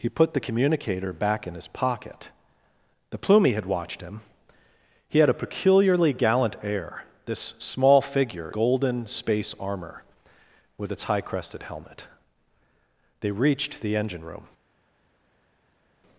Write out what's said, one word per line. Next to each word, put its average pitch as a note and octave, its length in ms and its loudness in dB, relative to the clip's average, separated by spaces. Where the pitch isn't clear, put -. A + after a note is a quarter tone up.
He A#2+ 80 -2
put D#3+ 240 4
the - 140 -2
communicator A2+ 640 0
back G#2 340 -2
in F2 100 -8
his E2 120 -12
pocket. - 600 -6
The F#2+ 80 -8
Plumie F#3+ 340 6
had G2+ 140 -2
watched F2 340 -4
him. G2 220 -10
He - 80 4
had D3+ 100 8
a - 160 0
peculiarly F#3 720 4
gallant A#2 480 2
air, G2+ 420 -4
this - 320 -6
small C3+ 420 4
figure A2+ 500 -2
golden B2 580 0
space - 500 -2
armor G2 460 -6
with G2+ 160 -6
its F#2 120 -6
high G#2 180 0
crested - 400 -8
helmet. - 440 -14
They G#2 100 -2
reached C#3 480 0
the G#2+ 160 -2
engine F#2 300 -4
room. E2+ 220 -14